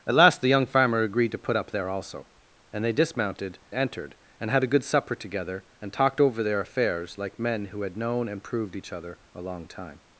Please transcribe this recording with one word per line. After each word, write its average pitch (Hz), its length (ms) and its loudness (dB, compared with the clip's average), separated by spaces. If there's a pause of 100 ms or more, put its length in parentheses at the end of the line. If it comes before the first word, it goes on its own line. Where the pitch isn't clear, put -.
At 117 80 2
last 165 260 8
the 139 60 2
young 135 180 6
farmer 120 380 4
agreed 110 280 2
to 110 60 -6
put - 180 -2
up 104 160 -2
there 95 180 -2
also; 92 360 -6 (480)
and 107 100 -4
they 117 80 2
dismounted, 104 680 -2 (120)
entered, 107 440 -4 (240)
and 113 100 -4
had 131 140 4
a 127 40 -2
good 131 160 2
supper 139 320 0
together, 92 480 -6 (160)
and 104 140 -10
talked 135 260 2
over 123 220 4
their 104 180 0
affairs 92 580 -2
like 98 220 -8
men 113 260 -2
who 101 160 -8
had 95 140 -6
known 117 320 -2
and 101 160 -8
proved 107 320 -4
each - 160 -8
other 87 260 -10 (160)
a 87 80 -10
long 90 260 -8
time. 82 320 -14 (200)